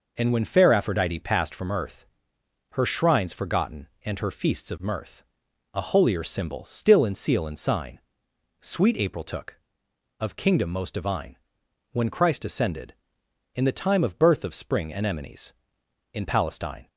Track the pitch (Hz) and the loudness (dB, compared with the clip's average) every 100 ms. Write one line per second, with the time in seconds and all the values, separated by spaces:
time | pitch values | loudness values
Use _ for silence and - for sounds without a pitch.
0 | _ - 120 117 110 185 180 107 - 98 | _ -2 0 0 2 6 6 6 2 0
1 | 90 85 - 98 80 - 92 98 73 - | 0 -2 0 0 0 -4 -4 -4 -6 -12
2 | _ _ _ _ _ _ _ - 123 - | _ _ _ _ _ _ _ -2 -2 2
3 | 170 131 90 - 92 95 65 76 78 _ | 2 2 0 -4 -2 -2 -2 -8 -16 _
4 | - 98 101 - 170 - - 85 98 90 | -6 -4 -4 -2 -2 -2 -4 -6 -4 -6
5 | - - _ _ _ _ _ - - 196 | -8 -20 _ _ _ _ _ -8 0 2
6 | 151 85 80 - 82 71 - - - 202 | 4 2 -2 -4 -4 -6 -8 0 6 6
7 | 110 98 - 110 78 76 - 101 65 60 | 6 0 0 0 0 -2 0 -2 -4 -16
8 | _ _ _ _ _ _ - - 208 226 | _ _ _ _ _ _ -8 0 0 2
9 | 98 87 - 73 - - _ _ _ _ | -4 -4 -8 -8 -10 -20 _ _ _ _
10 | _ _ 110 - 190 165 87 92 92 98 | _ _ -8 -2 2 2 0 -2 -4 -4
11 | 87 90 67 - _ _ _ _ _ 120 | -4 -4 -8 -18 _ _ _ _ _ -2
12 | 117 - 175 147 - - 113 78 64 _ | -2 2 2 2 -2 0 -2 -2 -10 _
13 | _ _ _ _ _ - 131 - 190 196 | _ _ _ _ _ -2 0 0 0 2
14 | 120 - 170 160 90 - - 120 80 98 | 0 4 4 4 -2 -6 -2 -2 -2 -4
15 | 107 80 69 - - _ _ _ _ _ | -2 -4 -6 -8 -8 _ _ _ _ _
16 | _ 110 98 117 82 - 78 58 - | _ -8 0 0 0 -4 -8 -10 -18